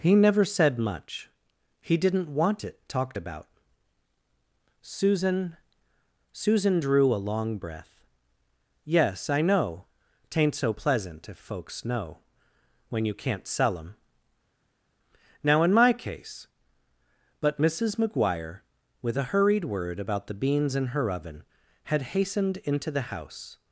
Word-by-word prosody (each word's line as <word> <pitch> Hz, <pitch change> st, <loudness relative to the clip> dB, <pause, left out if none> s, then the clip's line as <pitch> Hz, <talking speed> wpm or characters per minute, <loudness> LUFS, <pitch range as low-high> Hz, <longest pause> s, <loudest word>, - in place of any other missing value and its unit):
"He 180 Hz, +5 st, +6 dB
never 205 Hz, 0 st, +7 dB
said 165 Hz, -, +3 dB
much. 105 Hz, -9 st, -5 dB, 0.5 s
He 165 Hz, -, +1 dB
didn't 185 Hz, -2 st, +1 dB
want 185 Hz, +9 st, +1 dB
it -, -, -10 dB
talked 130 Hz, -1 st, -3 dB
about." 85 Hz, -3 st, -10 dB, 1.3 s
Susan 190 Hz, -3 st, 0 dB, 0.7 s
Susan 205 Hz, -4 st, +2 dB
drew 140 Hz, -3 st, +4 dB
a 105 Hz, -, -1 dB
long 110 Hz, +2 st, -3 dB
breath. 80 Hz, -3 st, -12 dB, 0.9 s
"Yes, 160 Hz, -1 st, +2 dB
I 145 Hz, +1 st, +2 dB
know. 155 Hz, -, +1 dB, 0.4 s
'Tain't 150 Hz, -2 st, +2 dB
so 115 Hz, -5 st, 0 dB
pleasant 105 Hz, -, -2 dB
if -, -, -15 dB
folks -, -, -9 dB
know 115 Hz, -9 st, -5 dB, 0.7 s
when 110 Hz, -1 st, -1 dB
you 105 Hz, -, -2 dB
can't -, -, -5 dB
sell -, -, +1 dB
'em. 85 Hz, +6 st, -15 dB, 1.5 s
Now 150 Hz, +2 st, +5 dB
in 175 Hz, +3 st, +4 dB
my 240 Hz, +3 st, +8 dB
case" 240 Hz, 0 st, -9 dB, 0.9 s
But 150 Hz, -1 st, +1 dB
Missus 165 Hz, +8 st, +1 dB
McGuire, 95 Hz, -, -1 dB, 0.4 s
with 120 Hz, +2 st, -3 dB
a 135 Hz, -2 st, -2 dB
hurried 200 Hz, -1 st, +3 dB
word 90 Hz, -, -5 dB
about 100 Hz, 0 st, -4 dB
the 105 Hz, -, -7 dB
beans 140 Hz, +4 st, 0 dB
in 135 Hz, -2 st, -1 dB
her 125 Hz, -5 st, -1 dB
oven, 80 Hz, -4 st, -9 dB, 0.4 s
had 150 Hz, -5 st, -2 dB
hastened 195 Hz, -1 st, 0 dB
into 145 Hz, 0 st, -3 dB
the 140 Hz, -4 st, -3 dB
house. 80 Hz, -8 st, -10 dB
145 Hz, 130 wpm, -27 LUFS, -, 1.5 s, my